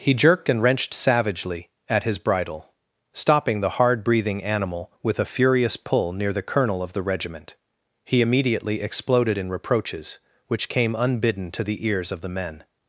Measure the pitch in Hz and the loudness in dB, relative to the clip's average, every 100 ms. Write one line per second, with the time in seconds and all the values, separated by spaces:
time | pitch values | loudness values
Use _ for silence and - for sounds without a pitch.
0 | - 127 151 180 - 117 120 131 - - | 2 4 4 4 0 2 2 2 -2 2
1 | - 120 107 87 92 85 - _ - 110 | 2 4 0 -4 -6 -6 -10 _ -2 -2
2 | 117 98 - 95 87 78 - _ _ _ | 0 -2 0 0 -2 -8 -14 _ _ _
3 | _ - - 151 135 107 95 - 123 123 | _ 0 4 4 2 0 0 2 2 2
4 | 107 117 104 98 92 107 95 87 90 _ | 2 2 2 -2 -2 -2 -2 -4 -10 _
5 | 113 107 101 - 127 127 117 - - 127 | -4 -2 -2 2 2 4 2 -2 0 0
6 | 87 95 101 98 - 139 120 92 90 98 | 0 -2 -2 -4 -2 0 0 -2 -4 -4
7 | 92 92 87 80 - - _ _ _ _ | -4 -4 -4 -10 -16 -20 _ _ _ _
8 | - 123 117 127 131 110 101 107 104 - | -2 2 4 2 0 -2 -4 -4 -2 -4
9 | - 123 113 98 92 92 - 117 - 82 | 2 2 2 -2 -4 -6 -2 -2 -2 -6
10 | 76 - _ _ _ 117 - 131 113 113 | -8 -8 _ _ _ -4 -2 0 0 0
11 | 123 120 117 98 90 - 107 107 110 98 | -2 0 0 -2 -6 -6 -4 -4 -2 -2
12 | 90 87 90 92 90 80 - _ | -4 -6 -6 -6 -8 -10 -20 _